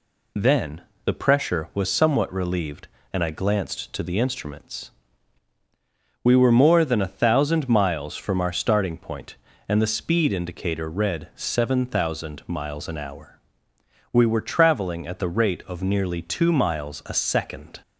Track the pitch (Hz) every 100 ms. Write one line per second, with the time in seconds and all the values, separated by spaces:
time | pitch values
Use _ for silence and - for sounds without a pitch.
0 | _ _ _ 101 110 143 78 78 _ _
1 | - - - 143 - 85 78 101 95 -
2 | 160 135 98 92 90 90 78 73 - _
3 | _ 95 82 78 95 104 76 - - -
4 | 87 90 127 - 76 73 _ - - _
5 | _ _ _ _ _ _ _ _ _ _
6 | _ _ 120 127 127 117 147 170 147 110
7 | 95 - 117 120 147 165 127 113 95 78
8 | 73 - - 92 90 - - 107 95 82
9 | - 71 64 - _ _ - 107 110 -
10 | - 170 151 95 87 - 87 80 80 87
11 | 104 82 78 - - - 117 131 127 104
12 | 82 80 80 76 - 80 73 73 78 78
13 | 69 71 - _ _ _ _ _ _ _
14 | _ 120 117 110 - - 165 131 92 85
15 | 78 92 90 95 110 87 - 87 95 101
16 | 95 85 - - 170 160 92 78 73 73
17 | - - - 113 - 69 76 - _